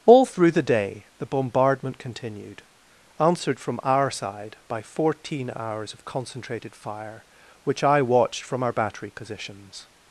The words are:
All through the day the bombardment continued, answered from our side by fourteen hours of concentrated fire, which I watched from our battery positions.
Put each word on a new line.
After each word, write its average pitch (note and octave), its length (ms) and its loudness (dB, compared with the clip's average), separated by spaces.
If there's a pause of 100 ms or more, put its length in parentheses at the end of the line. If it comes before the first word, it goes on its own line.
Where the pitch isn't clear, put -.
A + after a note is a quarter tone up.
All B3 180 10
through E3+ 260 4
the D#3+ 120 0
day G#2 420 0 (140)
the C3+ 80 -10
bombardment C3 720 0
continued, G#2 640 -12 (560)
answered D#3 400 2
from B2 240 -6
our C3+ 260 2
side G#2 480 -10 (100)
by A2+ 140 -6
fourteen D3 760 -4
hours A2 380 -8
of - 120 -20
concentrated A#2 720 -10
fire, A2 500 -14 (380)
which - 200 -2
I C#3+ 180 4
watched B2 420 2
from B2+ 200 -6
our A#2+ 100 -2
battery G#2+ 380 -4
positions. G2+ 760 -16 (240)